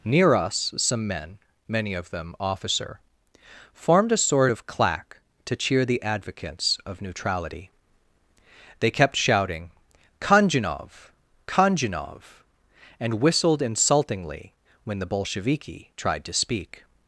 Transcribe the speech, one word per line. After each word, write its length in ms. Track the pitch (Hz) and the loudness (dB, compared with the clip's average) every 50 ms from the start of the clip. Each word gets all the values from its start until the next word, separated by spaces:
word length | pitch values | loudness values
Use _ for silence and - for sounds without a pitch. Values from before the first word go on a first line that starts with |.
| _ | _
Near 300 | 107 131 165 190 170 127 | 2 2 4 6 6 4
us 400 | 98 85 98 - - - - - | 4 2 -2 -4 -4 -6 -6 -4
some 300 | - - - 127 113 110 | -2 -2 -2 -2 -2 -2
men, 300 | 104 95 78 76 82 98 - _ _ _ _ _ | -4 -4 -6 -8 -12 -18 -20 _ _ _ _ _
many 260 | - 110 110 107 104 95 | -4 -4 -2 -2 -2 -4
of 160 | 90 85 - | -6 -6 -6
them 260 | - 87 82 85 87 _ | -8 -8 -8 -10 -8 _
officer, 600 | 98 95 95 - - 104 - - - - - - _ _ _ _ _ _ _ _ _ - - - - _ _ | -4 -4 -4 -4 -4 -4 -4 -4 -4 -8 -14 -18 _ _ _ _ _ _ _ _ _ -20 -20 -20 -20 _ _
formed 380 | - - - 165 190 214 233 | -6 2 4 4 6 6 4
a 60 | 233 | 2
sort 340 | - - - 147 139 131 131 | 2 2 2 4 4 4 4
of 180 | 117 - _ | 2 -2 _
claque 500 | - - - 120 92 80 - - _ - _ _ _ _ _ _ | -14 0 2 2 2 2 -2 -8 _ -20 _ _ _ _ _ _
to 120 | - 127 | -6 -6
cheer 280 | - - - 135 131 131 | -4 0 2 2 2 2
the 160 | 117 123 - | 2 0 -2
advocates 760 | - 107 107 104 - - - - - 80 80 - - - - - _ | 0 -4 -4 -4 -6 -10 -12 -10 -12 -12 -10 -4 -2 -2 -2 -2 _
of 140 | 98 92 - | -12 -12 -10
Neutrality. 720 | 101 92 87 - - 101 92 90 85 78 73 80 95 _ _ _ _ _ _ _ _ _ _ _ _ _ _ _ _ _ - - - - - _ | -10 -12 -10 -6 -4 -2 -2 -2 -4 -6 -10 -12 -14 _ _ _ _ _ _ _ _ _ _ _ _ _ _ _ _ _ -20 -20 -20 -20 -6 _
They 120 | - 113 | 0 0
kept 260 | - - 143 139 - | 4 4 4 4 4
shouting, 540 | - - - 117 98 98 87 85 80 85 87 _ _ _ _ _ _ _ _ _ _ | -2 2 2 2 2 2 -2 -6 -10 -12 -16 _ _ _ _ _ _ _ _ _ _
"Khanjunov! 920 | - - 196 208 208 185 147 135 104 85 73 69 73 - - - - - _ _ _ _ _ _ _ | 4 6 6 6 6 4 2 0 0 -2 -6 -6 -10 -16 -20 -20 -20 -20 _ _ _ _ _ _ _
Khanjunov!" 760 | - - - 190 196 190 156 131 104 90 78 71 - - - - - - _ _ _ _ _ _ _ _ _ - - - _ | -2 2 4 4 4 4 0 -2 -2 -4 -6 -8 -8 -14 -18 -20 -20 -20 _ _ _ _ _ _ _ _ _ -20 -20 -12 _
and 200 | 113 113 113 107 | -4 -2 0 2
whistled 400 | 123 160 165 - - 170 156 139 | 2 2 2 4 2 2 2 2
insultingly 920 | 139 117 110 - - - 147 147 143 - 110 95 87 78 71 - - - _ _ _ _ _ _ _ | 0 -4 -2 0 2 4 4 2 2 0 -6 -8 -6 -10 -12 -12 -14 -20 _ _ _ _ _ _ _
when 140 | 107 104 98 | -6 -4 -4
the 80 | 92 | -4
Bolsheviki 840 | 87 101 98 98 - - 104 92 123 151 147 - - 82 - - _ _ | -2 -2 -2 -2 -4 -6 -4 -2 -2 -2 -2 -4 -14 -16 -16 -18 _ _
tried 280 | - - 95 78 76 - | -4 -2 -2 -2 -2 -6
to 80 | - | -6
speak. 520 | 85 - - - 123 98 82 _ - - - _ _ _ _ | -4 -4 -2 -2 -4 -6 -6 _ -18 -20 -20 _ _ _ _